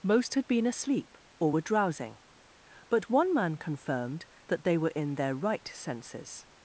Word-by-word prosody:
Most 220 +5 +4
had 270 -1 0
been 235 -2 +3
asleep 260 +3 -1 0.2
or 155 -3 +4
were 155 +1 +1
drowsing. 155 - 0 0.7
But 230 -1 +2
one 320 +8 +5
man 175 - +2
confirmed 145 -2 -5 0.2
that 175 - -2
they 175 -2 +5
were 160 0 +1
in 145 -2 -3
their 135 -2 0
right 210 +11 -2
senses. - - -9
170 Hz, 165 wpm, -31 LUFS, 150-230 Hz, 0.7 s, one